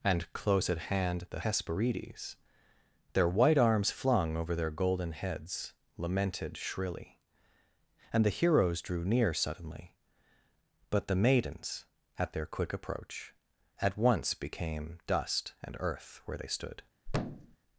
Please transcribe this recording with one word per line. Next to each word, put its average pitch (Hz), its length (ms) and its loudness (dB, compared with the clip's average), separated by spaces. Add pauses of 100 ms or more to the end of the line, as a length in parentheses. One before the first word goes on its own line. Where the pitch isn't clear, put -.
And 90 300 2
close 98 360 2
at 82 200 -2
hand 90 400 0
the - 120 -6
Hesperides, - 1000 -4 (800)
their 87 140 6
white 127 280 4
arms 110 340 4
flung 87 460 2
over 82 180 0
their 80 160 0
golden 90 420 0
heads, - 600 -6 (240)
lamented 90 580 -2
shrilly; - 640 -6 (960)
and 113 100 6
the 104 140 4
heroes 110 460 4
drew 85 220 -2
near 104 280 4
suddenly; 80 640 -6 (920)
but 104 160 2
the 95 80 0
maidens, 113 720 0 (320)
at 90 140 -2
their 78 120 -2
quick - 300 -4
approach, - 580 -10 (480)
at 98 160 0
once 104 380 2
became 78 720 -6
dust - 560 -2
and - 160 -12
earth - 480 -6
where 76 100 -6
they - 120 -8
stood. - 340 -8 (960)